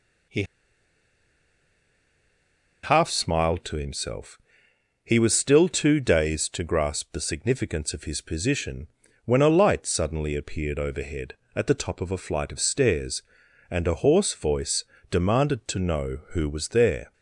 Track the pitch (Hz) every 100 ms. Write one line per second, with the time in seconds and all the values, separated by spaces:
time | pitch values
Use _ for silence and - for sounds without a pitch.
0 | _ _ _ - 98 _ _ _ _ _
1 | _ _ _ _ _ _ _ _ _ _
2 | _ _ _ _ _ _ _ _ - 151
3 | 165 - - 82 82 82 - 76 71 -
4 | - 50 - - _ _ _ _ _ _
5 | - 117 113 - - 147 180 - 151 151
6 | 123 82 78 78 - - 82 82 73 76
7 | - 82 - 78 107 131 107 80 76 76
8 | - 73 - 80 107 143 - 65 73 _
9 | _ _ - 127 151 160 202 101 - -
10 | 78 80 76 73 - - 73 73 73 69
11 | 69 71 64 - _ - 104 - - -
12 | 87 92 - 78 73 69 - - 127 78
13 | 65 - _ _ _ _ _ 87 85 82
14 | 131 175 202 - 78 71 67 - - _
15 | _ 92 90 120 147 131 - 101 90 78
16 | 67 67 - 85 73 76 - 113 117 67
17 | - _